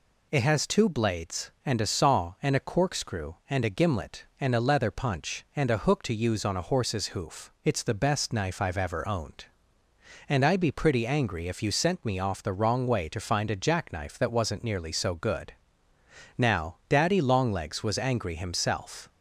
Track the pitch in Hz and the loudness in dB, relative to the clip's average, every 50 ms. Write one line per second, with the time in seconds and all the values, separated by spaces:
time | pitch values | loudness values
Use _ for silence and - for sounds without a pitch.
0 | _ _ _ _ _ _ - 143 107 151 156 147 - - - - 220 214 156 123 | _ _ _ _ _ _ 0 2 4 4 2 2 2 2 4 4 4 4 2 2
1 | 110 101 87 85 82 - - - - - _ _ _ 151 131 110 110 - - - | 2 2 0 -2 -8 -8 -8 -10 -10 -10 _ _ _ 0 0 2 2 0 2 4
2 | 160 143 131 104 87 82 92 _ - 139 139 131 _ - - 175 185 185 - - | 4 6 4 4 2 -2 -6 _ 0 0 0 0 _ 0 0 0 0 0 -2 -8
3 | - - - 85 76 71 - _ _ - 139 135 113 110 95 - 165 175 139 95 | -8 -6 -8 -8 -8 -8 -10 _ _ -4 -2 0 0 0 2 2 2 4 4 0
4 | 78 - - - - _ _ _ 143 131 120 113 117 135 147 135 - 104 - - | -2 -6 -12 -18 -20 _ _ _ 0 2 2 2 4 4 2 4 2 0 -2 -2
5 | - 123 98 76 - - - - - _ _ 147 139 117 117 - - 180 202 - | -2 -2 -2 -4 -6 -8 -10 -10 -12 _ _ -2 0 2 0 2 2 2 2 2
6 | - - 120 104 113 117 110 101 - 104 95 92 90 - 139 131 113 - - 104 | 0 -6 -2 0 0 0 0 0 0 -2 -2 -2 -2 0 0 0 0 0 -4 -4
7 | - - - 101 82 78 - - - - _ _ _ 160 139 - - - 113 98 | -6 -6 -6 -8 -8 -8 -12 -16 -18 -20 _ _ _ -2 -2 0 -2 -4 -2 0
8 | 139 143 147 - - - - 110 98 92 - - 104 90 87 98 92 90 90 80 | 0 0 0 0 -2 -2 -2 -2 -2 -2 -2 -2 -2 -2 0 -2 -2 -2 -4 -4
9 | - 101 104 90 76 69 - - - _ _ _ _ _ _ _ _ _ _ _ | -4 -4 -4 -4 -6 -10 -14 -18 -20 _ _ _ _ _ _ _ _ _ _ _
10 | _ - - - - - 151 135 135 151 190 196 180 143 - - - 160 139 120 | _ -20 -20 -20 -4 0 2 4 4 4 4 4 2 0 -2 2 2 4 4 4
11 | 113 117 143 151 135 98 95 82 85 90 87 - 107 104 - - - 165 185 - | 0 0 0 0 0 -2 -4 -6 -6 -6 -6 -2 -2 -2 0 0 0 0 -2 0
12 | - 120 95 92 95 98 98 - - 104 95 92 110 110 120 131 127 123 120 101 | -4 -4 -2 -2 -2 -2 -4 -4 -4 -6 -2 2 2 2 2 2 2 0 0 0
13 | 80 78 - 107 - - 117 104 107 107 107 92 - 147 165 170 - - - 80 | 0 -4 -8 -8 -2 0 0 0 0 -2 -4 0 2 2 2 2 0 -6 -8 -8
14 | 76 73 - - 127 120 117 117 113 - 107 - - 117 104 92 82 82 87 - | -8 -10 -2 -2 -2 0 2 0 0 0 -2 -4 -4 -4 -4 -4 -4 -4 -4 -2
15 | - 98 87 82 - 110 90 - 76 - - _ _ _ _ _ _ _ _ _ | -2 -2 -4 -2 -2 -2 -2 -2 -6 -12 -20 _ _ _ _ _ _ _ _ _
16 | _ _ - - - - _ - 123 117 104 87 78 85 - _ _ _ 143 139 | _ _ -20 -20 -20 -12 _ 2 4 4 4 2 0 -4 -8 _ _ _ 2 4
17 | 156 175 202 190 147 123 127 131 131 120 101 87 78 73 - - - 110 98 - | 4 4 2 2 4 4 4 4 4 2 0 -2 -4 -6 -8 -4 -4 -2 -2 -2
18 | 110 135 127 107 - 90 82 80 92 90 85 - - 123 98 - - - - - | -2 0 -2 -2 -2 -4 -6 -6 -6 -6 -4 -2 0 0 -2 -2 -6 -12 -16 -16
19 | - - _ _ | -16 -18 _ _